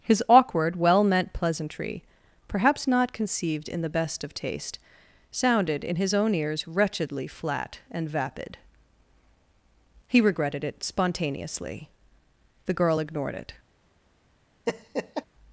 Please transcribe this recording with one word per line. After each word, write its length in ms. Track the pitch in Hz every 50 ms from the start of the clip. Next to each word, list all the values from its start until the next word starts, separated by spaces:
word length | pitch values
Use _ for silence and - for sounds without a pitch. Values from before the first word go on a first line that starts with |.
| _
His 200 | - 220 196 -
awkward, 480 | - 233 262 254 - - 170 156 165 175
well 280 | 175 170 170 175 202 208
meant 300 | 202 185 185 - - -
pleasantry, 680 | - - 165 160 - 156 151 - - - - - - - _ _ _ _ _ _ _ _
perhaps 400 | - - 190 196 269 294 - -
not 260 | 269 254 247 254 247 -
conceived 560 | - 214 202 - - - 165 156 151 156 -
in 120 | - 170
the 80 | 165 156
best 340 | 160 165 165 160 - - 147
of 100 | 147 -
taste, 460 | - - 120 - - - - - - _ _ - - - _ _ _ _ _
sounded 520 | - - - - 233 214 185 160 151 143 151
in 120 | - 175
his 180 | 160 196 190 202
own 220 | 202 214 220 208
ears 320 | 160 151 151 156 156 -
wretchedly 600 | 165 160 190 208 196 - - 165 139 143 135 135
flat 520 | 151 - - - 156 139 - - - - - - _
and 200 | - 170 160 151
vapid. 480 | 151 151 131 139 - - - - - - _ - _ _ _ _ _ _ _ _ _ _ _ _ _ _ _ _ _ _ _ _ _ _ _ _ _ - _
He 120 | _ - 247
regretted 440 | 214 208 175 - 151 143 139 143 147
it 200 | 139 - - -
spontaneously; 1040 | - - - 185 180 170 - 175 143 139 - 87 - - - - - 90 - 156 - _ _ _ _ _ _ _ _ _ _ _ _ _ _ _
the 80 | - 175
girl 260 | - 175 165 160
ignored 380 | 156 156 151 160 151 139 135 -
it. 180 | - - - - - _ _ _ _ _ _ _ _ _ _ _ _ _ _ _ _ _ _ _ _ _ 233 226 - - _ _ 277 - - _ - - _ _ _ - -